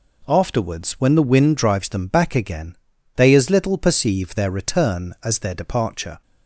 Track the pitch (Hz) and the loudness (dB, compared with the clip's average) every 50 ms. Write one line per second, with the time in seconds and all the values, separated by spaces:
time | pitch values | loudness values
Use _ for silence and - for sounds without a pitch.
0 | _ _ _ _ - - 147 180 185 - - 123 92 87 82 85 87 - - - | _ _ _ _ -4 0 0 0 0 0 -2 -4 -4 -4 -8 -8 -10 -12 -6 0
1 | 127 131 151 160 147 123 127 135 139 151 156 139 - 110 101 98 - - - 101 | 2 4 4 4 4 4 4 4 4 4 2 2 2 0 0 0 -4 -6 -6 -6
2 | 92 92 - 165 170 - - 135 101 - 87 78 80 85 - _ _ _ _ _ | -6 0 0 0 0 0 -2 -4 -4 -4 -10 -10 -10 -14 -16 _ _ _ _ _
3 | _ _ _ - 127 135 139 139 127 - 190 196 - 190 190 - - 175 165 - | _ _ _ 4 6 8 8 6 6 4 0 0 0 0 -4 0 0 0 0 0
4 | - 113 98 95 92 - - 107 101 98 92 98 - - - 180 160 117 92 87 | -2 -2 -2 -2 -6 -6 -4 -4 -4 -4 -4 -6 -8 -4 -2 0 0 0 -2 -4
5 | 90 87 90 _ - 117 113 - - 98 90 85 85 - - 123 113 - - - | -8 -10 -12 _ -6 -6 -6 -4 -6 -8 -8 -8 -10 -6 -4 -4 -4 -4 -6 -10
6 | - - 76 - _ _ _ _ _ | -12 -12 -14 -18 _ _ _ _ _